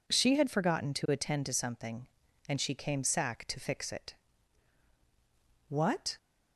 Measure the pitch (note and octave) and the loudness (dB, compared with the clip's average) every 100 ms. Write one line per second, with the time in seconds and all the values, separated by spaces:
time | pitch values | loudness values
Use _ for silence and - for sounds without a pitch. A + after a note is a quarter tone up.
0 | _ - B3 C#4 C#4+ G#3+ F3+ E3 C#3+ C#3 | _ 4 6 4 4 4 2 2 -2 -2
1 | D3+ C#3 - D3 C#3 B2 B2 A#2+ A2+ A2+ | 0 0 0 -2 0 -2 -2 -6 -8 -10
2 | B2+ _ _ _ - C#3 - C3+ - C#3 | -12 _ _ _ -4 -2 -2 -2 -2 0
3 | B2+ - C3+ A2+ - C3+ - - - - | 0 0 -2 -4 -10 -8 -4 -4 -6 -8
4 | - - _ _ _ _ _ _ _ _ | -12 -20 _ _ _ _ _ _ _ _
5 | _ _ _ _ _ _ _ C#3+ E3+ F4 | _ _ _ _ _ _ _ 0 0 0
6 | - - _ _ _ | -4 -10 _ _ _